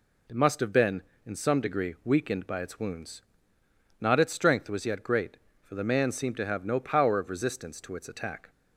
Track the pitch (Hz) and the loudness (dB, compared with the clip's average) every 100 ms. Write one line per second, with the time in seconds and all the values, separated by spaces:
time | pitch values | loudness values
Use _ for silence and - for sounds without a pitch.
0 | _ _ _ 117 147 - 117 123 110 95 | _ _ _ 2 2 2 4 6 4 0
1 | - _ - 101 - 143 107 98 90 82 | -8 _ -12 -4 2 2 0 -2 -4 -6
2 | 117 147 - 95 87 92 90 - 107 82 | 2 2 2 -6 -4 -6 -6 -6 -6 -6
3 | 80 - _ _ _ _ _ _ _ _ | -12 -18 _ _ _ _ _ _ _ _
4 | 110 127 160 - 175 123 - 101 117 101 | 2 4 2 4 4 4 -2 -4 -4 -4
5 | - 117 87 - _ _ _ 101 104 131 | 0 0 0 -12 _ _ _ -6 0 0
6 | 135 - 127 117 101 101 95 127 - 151 | 0 -2 -6 -4 -4 -4 -2 -4 2 4
7 | 131 101 90 90 123 - 85 78 - 90 | 4 2 -2 -4 -4 -4 -12 -14 -12 -12
8 | - - 107 76 - _ _ | -12 -10 -8 -8 -16 _ _